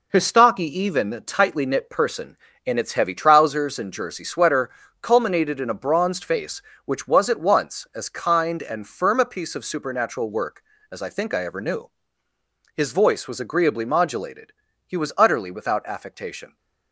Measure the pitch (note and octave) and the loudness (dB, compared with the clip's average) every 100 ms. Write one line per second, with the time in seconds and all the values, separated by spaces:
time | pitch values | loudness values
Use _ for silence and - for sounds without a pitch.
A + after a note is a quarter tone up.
0 | _ F#3+ - A#3 A#3+ A3 D#3+ E3 G3+ C#3+ | _ 0 4 6 6 4 -6 -2 0 0
1 | G2+ A2+ - - F#3+ E3 C3 C3+ - - | -2 -6 -8 0 2 2 -2 -2 -4 -2
2 | D3 - C#2 _ _ _ - A#2+ A2+ B2+ | -2 -2 -12 _ _ _ -2 -2 -2 0
3 | G2 F#2 D#3 D3+ D#3 D3 D3 B2+ G2+ F2+ | -2 2 8 8 6 0 -4 -6 -8 -8
4 | F2+ - - - E3+ C#3 A#2+ - _ _ | -8 -8 -10 2 4 4 -2 -10 _ _
5 | - A#3+ A3 F3 D3+ C3+ A#2+ G#2+ C3+ D#3+ | 4 4 4 0 -2 -4 -4 -4 0 2
6 | F3+ F3+ - - D#2 - - _ - C3+ | 0 -4 -4 -4 -4 -14 -16 _ -8 -6
7 | - D#3+ G3+ - E3+ E3+ D#2+ - - A2+ | 2 2 4 -2 2 2 0 -14 -14 -12
8 | - - F3 E3+ E3 E3+ - A2 G2+ - | -12 -6 0 0 0 -6 -8 -10 -10 -2
9 | F#3 B3 B3 F#3+ D#3+ C#3 - D3+ C#3+ B2 | 0 2 0 -4 -8 -8 -8 -8 -6 -4
10 | A#2 - A2+ G#2+ E2 _ _ _ _ F#2+ | -4 -4 -4 -2 -4 _ _ _ _ -10
11 | F#2 - G#3+ F#2+ F2 F#2 B2 F#3 - _ | -8 -6 -4 -4 -4 -6 -6 -6 -8 _
12 | _ _ _ _ _ _ _ - C#3 C#3 | _ _ _ _ _ _ _ -4 -2 2
13 | G3+ G#2+ - A#2 A2 E3 E3 A2+ A2+ D#3 | 2 2 -6 -10 -4 0 0 0 -2 0
14 | E3+ A#2 D#2+ C#2 - _ _ _ _ F3+ | 0 -2 -8 -12 -20 _ _ _ _ -6
15 | D3+ - G#3+ C#3 F#2 F#2+ B2 G#2+ - G2+ | -4 4 4 4 -4 -6 -2 -2 -4 -10
16 | G2 - F#2+ - E2 _ _ _ _ | -12 -10 -10 -10 -18 _ _ _ _